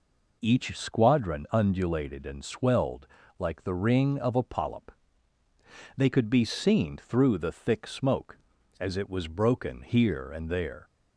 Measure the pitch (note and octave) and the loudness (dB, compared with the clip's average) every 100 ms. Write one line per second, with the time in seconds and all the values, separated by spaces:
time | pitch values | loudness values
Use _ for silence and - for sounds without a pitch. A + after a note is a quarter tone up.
0 | _ _ _ _ A2+ B2 - - - - | _ _ _ _ 2 2 0 -10 -6 4
1 | A2+ D3+ F#2+ D2+ - A2+ G2+ F#2 F2+ D#2+ | 4 4 0 -6 -2 2 2 2 0 -2
2 | C#2+ C#2 C#2+ C#2 - - B2+ A#2+ C#2 B1 | -6 -10 -10 -12 -12 -4 0 2 0 -6
3 | - - - _ F2 D#2+ - F2+ G#2+ B2+ | -18 -20 -20 _ -6 -4 -6 -2 2 2
4 | C#3 C#3 B2+ A#2+ - - D2 - - _ | 2 0 -2 -2 -2 -4 -6 -8 -16 _
5 | _ _ _ _ _ _ _ - - - | _ _ _ _ _ _ _ -20 -16 0
6 | C3+ C#3 G#2+ B2+ A2 - G3 G#3 D#2+ C#2+ | 2 2 4 2 2 0 2 4 2 -6
7 | - A#2 C3+ G2+ E2 - - A2 - - | -2 2 4 2 -2 -4 -2 -2 -4 -4
8 | C3+ G#2+ - - _ _ _ _ F#2+ F#2 | 0 -2 -4 -20 _ _ _ _ -6 -4
9 | G2 F#2 D#2+ D#2+ A2 C3 - B1+ B1+ A#2+ | -4 -6 -6 0 0 0 -4 -10 0 2
10 | A2+ C#2 C2+ D#2 E2 F2+ D#2+ B1 - _ | 2 0 -6 -10 -4 -4 -4 -10 -20 _
11 | _ | _